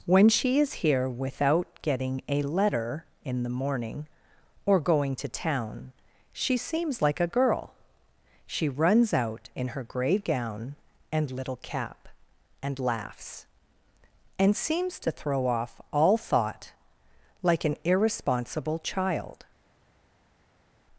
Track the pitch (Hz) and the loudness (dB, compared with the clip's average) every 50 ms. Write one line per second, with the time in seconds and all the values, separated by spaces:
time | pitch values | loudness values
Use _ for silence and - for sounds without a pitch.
0 | - - 180 190 202 220 - - - 247 254 285 294 277 - - - 156 139 127 | 2 4 6 8 8 8 6 4 0 2 4 2 2 2 0 0 2 2 2 2
1 | 127 135 123 120 135 131 - - 143 139 151 175 175 _ _ - - 156 135 120 | 0 -2 -2 -4 -6 -6 -2 0 2 4 4 2 0 _ _ -6 -2 -2 -2 0
2 | 131 131 131 135 _ - 139 147 143 139 156 185 202 208 139 117 113 117 131 160 | -2 -2 -4 -4 _ -2 0 0 0 0 0 2 2 2 2 0 -2 -2 -4 -6
3 | - _ _ _ _ 135 127 127 120 120 123 127 135 143 139 123 117 113 120 135 | -8 _ _ _ _ -4 -2 -2 -2 -2 -2 -2 -2 -2 -2 -2 -4 -4 -6 -8
4 | 151 - _ _ _ _ _ _ _ _ _ - _ - 202 175 139 - 165 147 | -10 -10 _ _ _ _ _ _ _ _ _ -4 _ 4 4 4 4 4 2 2
5 | 143 139 135 - - 131 - - - 165 147 131 113 110 117 120 127 131 - _ | 2 0 -2 -4 -6 -8 -8 -4 -2 -2 -2 -2 -2 -4 -8 -10 -12 -14 -18 _
6 | _ _ _ _ _ _ _ - - - 254 233 - - - 330 349 320 254 - | _ _ _ _ _ _ _ -8 -2 -2 -2 -2 -2 -4 -4 -4 -2 -4 -2 0
7 | 156 147 151 - 175 175 - 247 262 247 151 - - - - _ - _ _ _ | 0 0 2 0 -2 0 2 2 2 2 2 0 -4 -12 -20 _ -20 _ _ _
8 | _ _ _ _ _ _ _ _ - - - - 165 147 127 135 156 175 208 233 | _ _ _ _ _ _ _ _ -16 -12 -4 -2 -2 -2 0 2 2 4 6 4
9 | 240 208 - 135 120 113 110 113 - - _ - 127 123 - 139 123 - - 127 | 4 4 2 0 0 0 -4 -8 -12 -14 _ -6 -6 -4 -4 -8 -10 -6 -4 -2
10 | 127 135 180 214 - - 147 127 120 113 104 107 113 135 147 _ _ _ _ _ | 0 2 0 0 0 -2 -2 0 -2 -4 -6 -8 -8 -10 -12 _ _ _ _ _
11 | _ _ - 156 156 127 131 127 131 - 127 - - - - 135 120 - - _ | _ _ -2 -2 -2 -2 -4 -6 -6 -6 -8 -8 -8 -6 -6 -6 -6 -6 -10 _
12 | _ - - _ - _ _ _ _ _ - _ - 139 139 139 127 123 117 113 | _ -20 -20 _ -20 _ _ _ _ _ -16 _ -6 -4 -4 -2 -2 -2 -2 -2
13 | 101 - - - - - - - - _ _ _ _ _ _ _ _ _ _ _ | -6 -10 -14 -14 -16 -16 -16 -18 -20 _ _ _ _ _ _ _ _ _ _ _
14 | - _ _ _ _ - _ - 196 190 208 - - - 311 349 359 370 - - | -20 _ _ _ _ -18 _ 2 2 2 2 0 -2 -2 -2 -2 -2 -4 -6 -4
15 | - 170 - - - 147 139 135 127 127 120 113 120 - - - - _ - 147 | -4 -4 -4 -2 -4 -2 -2 0 0 0 0 -2 -2 -6 -10 -20 -16 _ 2 4
16 | 156 180 214 226 - - 156 123 110 107 - - - - - _ _ _ _ _ | 4 4 4 2 0 0 2 2 2 0 -6 -10 -18 -20 -20 _ _ _ _ _
17 | _ _ - - _ _ _ _ - 175 170 165 - 147 147 - _ 175 180 190 | _ _ -20 -20 _ _ _ _ 0 0 2 2 0 -2 -2 0 _ 0 2 4
18 | 214 220 - - - - 127 123 120 - - 156 135 156 156 165 - - - 190 | 2 0 0 -2 -2 0 0 0 -2 -4 -6 -6 -4 -4 -4 -4 -6 -6 -4 -2
19 | 185 190 170 123 - - - _ - _ _ _ _ _ _ _ _ _ _ _ | -2 -2 -2 -4 -6 -8 -16 _ -20 _ _ _ _ _ _ _ _ _ _ _
20 | _ _ _ _ _ _ _ _ _ _ _ _ _ _ _ _ _ _ - | _ _ _ _ _ _ _ _ _ _ _ _ _ _ _ _ _ _ -20